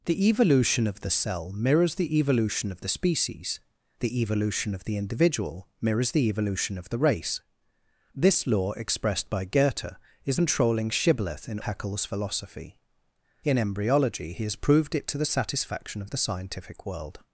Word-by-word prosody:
The 185 +4 +2
evolution 135 - +5
of 105 0 -6
the 100 - -4
cell 85 +1 0
mirrors 140 - +3
the 155 -4 -1
evolution 115 -8 +1
of 95 - -13
the - - -8
species: 170 - 0 0.4
the 120 +1 -2
evolution 105 -2 0
of 95 -1 -9
the 105 -2 -3
individual 100 - 0
mirrors 115 +2 +1
the 140 -5 +2
evolution 100 -2 -1
of 90 +2 -14
the 120 - -3
race. 130 - +1 0.8
This 175 +3 +4
law, 100 -5 +1
expressed - - -1
by 95 - -3
Goethe, 140 +7 +1 0.3
is 135 +2 0
controlling 115 -9 +2
shibboleth 110 - +1
in 105 -2 -5
Haeckel's 105 -1 -4
philosophy. 100 0 -6 0.7
In 140 -4 +3
embryology 110 - 0
he 110 - -5
has 105 -1 -2
proved 150 +5 +3
it 150 - -2
to 140 - -2
the 150 0 0
satisfaction 105 -3 -2
of 100 0 -10
the 140 - +1
scientific 95 -3 -6
world. - - -9
110 Hz, 160 wpm, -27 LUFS, 100-140 Hz, 0.8 s, evolution